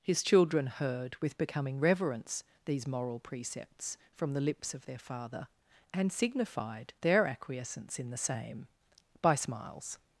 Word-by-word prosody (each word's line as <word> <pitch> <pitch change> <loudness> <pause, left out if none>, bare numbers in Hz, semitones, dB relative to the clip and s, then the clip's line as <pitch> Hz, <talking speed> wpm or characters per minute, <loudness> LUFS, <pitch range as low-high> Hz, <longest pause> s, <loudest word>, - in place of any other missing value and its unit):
His 180 -3 +3
children 165 -7 +7
heard 125 0 -3
with 145 -3 -2
becoming 140 -4 -2
reverence 160 - +3 0.2
these 140 -5 -2
moral 125 -2 -3
precepts 120 -1 -7 0.2
from 160 -4 -2
the 140 - 0
lips 150 +1 -1
of 135 -3 -12
their 130 - -9
father, 120 -1 -9 0.5
and 190 +1 +2
signified 180 - -2
their 190 +4 +7
acquiescence 125 -1 -6
in 125 -3 -6
the 120 - -8
same, - - -3 0.5
by - - +8
smiles. - - -5
140 Hz, 140 wpm, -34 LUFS, 125-165 Hz, 0.5 s, by